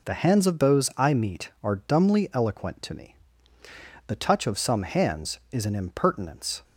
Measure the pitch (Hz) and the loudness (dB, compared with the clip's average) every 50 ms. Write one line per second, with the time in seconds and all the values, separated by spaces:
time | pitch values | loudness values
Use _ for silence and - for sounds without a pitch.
0 | _ - 98 - - 165 196 208 185 185 170 156 139 135 143 139 131 - - - | _ -8 -6 0 2 4 4 4 4 2 2 4 4 6 6 4 4 0 0 2
1 | 127 147 151 120 110 101 90 - - - _ _ - 104 101 98 _ - 143 160 | 2 4 4 2 0 -2 -6 -10 -14 -16 _ _ -4 -4 -4 -4 _ 0 2 4
2 | 185 202 208 208 196 - - 127 117 107 98 - - 90 78 _ - - 82 71 | 4 4 2 2 0 -2 -2 -2 -2 -2 -2 -6 -8 -10 -10 _ -12 -12 -12 -14
3 | - - _ _ _ _ _ _ _ _ _ _ - - - - - - - - | -14 -20 _ _ _ _ _ _ _ _ _ _ -20 -20 -20 -20 -20 -20 -20 -20
4 | _ - 107 - - - 196 202 - 147 117 - - - 120 104 92 - - 175 | _ -8 -8 -2 2 2 2 2 2 -4 -4 -2 -2 -2 -2 -2 -2 -2 -2 0
5 | 190 117 80 78 80 - - - _ _ - 123 104 104 104 104 92 92 _ - | 0 0 -2 -4 -8 -10 -12 -12 _ _ -6 -4 -4 -2 -2 -4 -6 -6 _ -2
6 | - 113 110 - 92 80 67 - - - - - _ _ _ | -2 -2 -2 -2 -10 -10 -12 -10 -10 -10 -10 -10 _ _ _